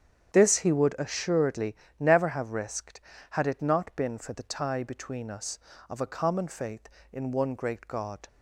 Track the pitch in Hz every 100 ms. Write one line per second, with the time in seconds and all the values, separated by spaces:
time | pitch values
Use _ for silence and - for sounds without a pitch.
0 | _ _ _ 185 208 - 185 143 147 -
1 | 143 - - 170 143 117 107 - - _
2 | 147 165 170 139 113 110 107 - - -
3 | - - - - 143 131 147 160 - -
4 | 131 113 - 117 - - 139 131 123 127
5 | - 127 113 101 - - - - - 123
6 | 127 - 165 185 175 - 117 110 - -
7 | - 131 131 127 135 123 123 113 - 117
8 | 104 101 - _